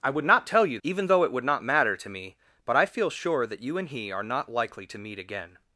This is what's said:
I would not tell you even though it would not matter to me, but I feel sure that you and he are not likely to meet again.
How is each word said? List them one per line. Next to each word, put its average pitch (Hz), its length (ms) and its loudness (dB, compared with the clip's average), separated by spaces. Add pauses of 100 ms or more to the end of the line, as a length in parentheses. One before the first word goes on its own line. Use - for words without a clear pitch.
I 135 60 0
would 143 160 -2
not 226 220 4
tell 220 180 4
you 123 180 -4
even 185 240 -2
though 185 160 6
it 143 80 2
would 123 120 -2
not 139 200 0
matter 120 340 2
to - 120 -14
me, 95 280 -12 (280)
but 120 100 0
I 160 100 6
feel 196 260 -2
sure 143 360 -2
that 107 160 -10
you 147 160 -4
and 185 100 -6
he 113 240 -8
are 95 100 -4
not 113 300 -4
likely 113 360 -4
to - 100 -14
meet 104 200 -10
again. 95 400 -10 (180)